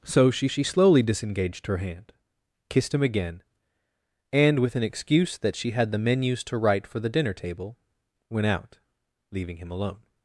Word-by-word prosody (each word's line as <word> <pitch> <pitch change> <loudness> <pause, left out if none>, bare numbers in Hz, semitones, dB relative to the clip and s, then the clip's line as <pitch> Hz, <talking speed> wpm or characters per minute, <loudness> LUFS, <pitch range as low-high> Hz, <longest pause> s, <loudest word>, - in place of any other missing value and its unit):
So 130 -2 +5
she 135 +2 -1
she 140 +2 -1
slowly 185 -2 +6
disengaged 100 -4 -3
her 100 -2 -1
hand, 95 +2 -10 0.6
kissed 130 +3 0
him 145 -1 +2
again, 95 -8 -2 0.9
and 145 0 +5
with 125 0 0
an 120 - -1
excuse 155 +10 +1
that - - -2
she 120 - -4
had 115 -2 0
the 105 - -1
menus 125 +2 0
to 120 - -4
write 100 -3 +1
for 115 - -7
the 115 0 -3
dinner 145 -6 0
table, 90 +5 -10 0.5
went 105 -1 -1
out, 100 -5 -3 0.5
leaving 90 -3 -8
him 85 0 -14
alone. 100 +3 -7
110 Hz, 175 wpm, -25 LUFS, 95-130 Hz, 0.9 s, slowly